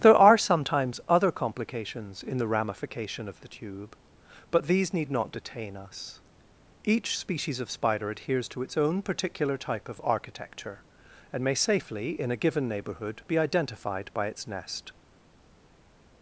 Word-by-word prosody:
There 220 Hz, -1 st, +12 dB
are 205 Hz, +3 st, +12 dB
sometimes 145 Hz, -, +2 dB
other 175 Hz, +2 st, +6 dB
complications 115 Hz, -, -6 dB
in 130 Hz, -, -4 dB
the 120 Hz, -, 0 dB
ramification 110 Hz, -3 st, -3 dB
of -, -, -11 dB
the -, -, -16 dB
tube, 100 Hz, 0 st, -12 dB, 0.5 s
but 170 Hz, -, +3 dB
these 185 Hz, +2 st, +2 dB
need 155 Hz, -4 st, -2 dB
not 130 Hz, -, -1 dB
detain 110 Hz, -6 st, -9 dB
us. 95 Hz, 0 st, -12 dB, 0.6 s
Each 215 Hz, +1 st, +2 dB
species 150 Hz, -7 st, -3 dB
of 125 Hz, -4 st, -5 dB
spider 105 Hz, -2 st, 0 dB
adheres 125 Hz, +4 st, -2 dB
to 125 Hz, -, -5 dB
its -, -, -9 dB
own 155 Hz, +6 st, +2 dB
particular 170 Hz, -7 st, -2 dB
type -, -, -5 dB
of -, -, -11 dB
architecture, -, -, -4 dB, 0.5 s
and 130 Hz, -, -4 dB
may 135 Hz, +1 st, +2 dB
safely, 135 Hz, -, 0 dB
in 120 Hz, -, -2 dB
a -, -, 0 dB
given 150 Hz, -2 st, +1 dB
neighbourhood, 105 Hz, 0 st, -6 dB
be 165 Hz, -2 st, +2 dB
identified 130 Hz, -, -1 dB
by 105 Hz, -2 st, -1 dB
its 110 Hz, -, -8 dB
nest. -, -, -8 dB
130 Hz, 150 wpm, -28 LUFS, 110-165 Hz, 0.6 s, There